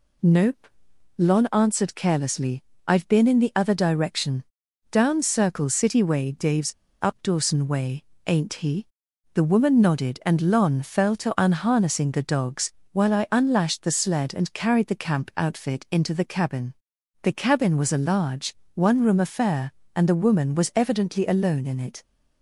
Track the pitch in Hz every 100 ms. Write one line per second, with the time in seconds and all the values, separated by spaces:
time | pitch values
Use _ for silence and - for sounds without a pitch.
0 | _ _ 175 170 214 - _ - - -
1 | - - 175 196 240 214 220 - 190 -
2 | 180 156 139 - 131 127 _ - - 185
3 | - 214 226 247 233 196 202 190 175 156
4 | 156 - 143 131 - _ _ _ _ 214
5 | 254 311 285 - 196 - 139 - 226 247
6 | 180 147 135 143 160 151 147 - _ _
7 | 190 - - 170 - 147 139 143 131 135
8 | _ - - 165 - - 151 156 - _
9 | _ _ _ - 160 202 285 262 196 156
10 | 131 131 - 165 160 226 185 135 135 -
11 | 196 214 233 202 185 165 208 247 175 -
12 | 143 143 139 143 127 139 - - - 190
13 | 208 208 208 226 269 233 165 - 170 -
14 | 196 160 139 - 180 - 220 233 214 185
15 | - 143 135 - 160 - - 131 - 170
16 | 160 160 - 180 170 131 123 - _ _
17 | _ _ - - 226 285 214 151 143 143
18 | 143 196 151 131 - - - - 185 254
19 | 233 185 180 - 226 147 131 _ - -
20 | 175 170 220 196 139 147 175 - 240 214
21 | 190 196 185 190 190 147 135 131 123 -
22 | _ _ _ _